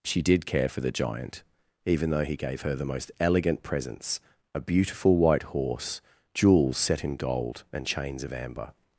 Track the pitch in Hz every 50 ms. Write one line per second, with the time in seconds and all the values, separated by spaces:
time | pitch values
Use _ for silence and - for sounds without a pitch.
0 | _ - - 90 73 90 90 87 - - - 71 65 65 - - 64 64 - -
1 | 69 58 55 58 64 - - - _ _ _ _ _ _ _ _ _ 95 87 73
2 | 80 80 78 76 76 73 76 67 69 65 67 69 - 78 69 67 71 67 67 67
3 | - - - _ 85 87 90 92 85 87 78 - - - 78 71 62 62 52 -
4 | - - - - _ _ _ _ _ _ - - - - 87 92 95 - - -
5 | - 95 92 85 82 80 78 - - - - 71 67 64 60 60 - - - -
6 | _ _ _ _ _ _ _ - 101 101 95 85 69 65 65 - - - 82 73
7 | - 73 71 67 - 65 64 62 60 60 60 - - _ - 67 65 - - 71
8 | 69 69 69 65 67 67 65 62 64 62 62 62 57 71 _ _ _ _ _